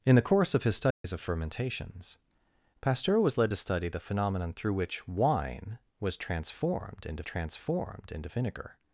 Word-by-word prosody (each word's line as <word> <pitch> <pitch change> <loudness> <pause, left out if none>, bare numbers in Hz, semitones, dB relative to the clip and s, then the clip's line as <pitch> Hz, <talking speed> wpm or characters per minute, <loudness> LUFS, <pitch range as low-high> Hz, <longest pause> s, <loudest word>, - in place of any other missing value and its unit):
In 130 -1 +9
the 120 - +10
course 195 +1 +5
of 135 - +3
his 115 -4 +4
studies 110 -9 +1
of 90 - -6
fermentations 90 +3 -5 0.6
Pasteur 135 - +4
was 155 - +4
led 115 -2 +4
to 105 - -1
study 90 -2 0
the 90 - -6
phenomenon 95 -3 -2
through 105 +2 -2
which 90 -2 -3
wine 85 - 0 0.2
was 95 -4 -2
transformed 85 -4 -3
into - - -7
transformed 80 -2 -5
into 75 0 -8
vinegar. 120 -4 -5
100 Hz, 160 wpm, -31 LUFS, 85-125 Hz, 0.6 s, the